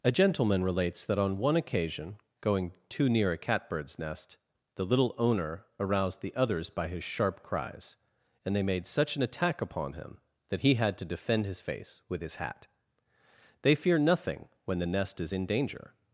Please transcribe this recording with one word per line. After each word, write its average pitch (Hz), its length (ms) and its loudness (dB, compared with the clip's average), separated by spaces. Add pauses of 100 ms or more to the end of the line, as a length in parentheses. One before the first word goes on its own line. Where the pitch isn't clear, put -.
A 120 80 4
gentleman 120 540 4
relates 90 420 0
that 101 140 0
on 98 200 0
one 143 180 2
occasion, 85 600 -2 (220)
going 95 300 0 (180)
too 143 200 0
near 107 240 4
a 82 40 -2
catbird's 87 640 -4
nest, 78 380 -8 (400)
the 95 80 -2
little 123 340 2
owner 95 460 0 (160)
aroused 95 400 0
the 95 160 -8
others 107 340 0
by 82 160 -4
his 85 160 -6
sharp - 400 -2
cries, - 540 -8 (480)
and 98 100 -2
they 101 80 2
made 92 240 0
such - 300 0
an 139 60 0
attack 165 380 -2
upon 73 340 -6
him 73 240 -12 (300)
that 95 120 -2
he 135 140 6
had 107 240 2
to 95 60 -6
defend 104 400 0
his 98 160 -6
face - 480 -8
with 85 120 -4
his 82 140 -8
hat. - 320 -8 (960)
They 147 120 6
fear 175 220 4
nothing 151 520 2 (180)
when 92 120 0
the 87 80 0
nest 95 320 -2
is 87 140 -4
in 92 140 -2
danger. 104 500 -4 (200)